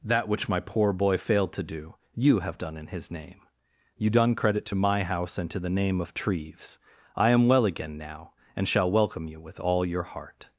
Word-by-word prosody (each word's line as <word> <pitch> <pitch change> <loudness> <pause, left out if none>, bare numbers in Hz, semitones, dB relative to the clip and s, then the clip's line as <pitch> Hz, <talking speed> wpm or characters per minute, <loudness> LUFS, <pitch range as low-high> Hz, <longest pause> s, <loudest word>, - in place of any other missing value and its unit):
That 115 0 +1
which 105 0 -2
my 90 -3 +1
poor 105 +1 +1
boy 95 0 +2
failed 100 -1 +1
to - - -4
do, 80 0 -11 0.2
you - - +5
have - - -6
done 80 - -7
in 75 -1 -12
his 90 -1 -9
name. 85 +4 -12 0.6
You 110 - +1
done 115 +1 +4
credit 105 -2 0
to 100 - -5
my 100 +1 +2
house 90 -1 -3
and 85 -2 -4
to 95 - -5
the 90 - -5
name 95 0 0
of 85 - -6
Treves. 80 -7 -5 0.4
I 115 - +4
am 120 0 +6
well 130 -3 +6
again 75 -5 -5
now, 75 +1 -13 0.2
and - - -1
shall 90 - +3
welcome 105 -6 +1
you 80 0 -14
with 80 - -16
all 90 0 +1
your 90 0 -3
heart. - - -14
90 Hz, 220 wpm, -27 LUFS, 85-105 Hz, 0.6 s, am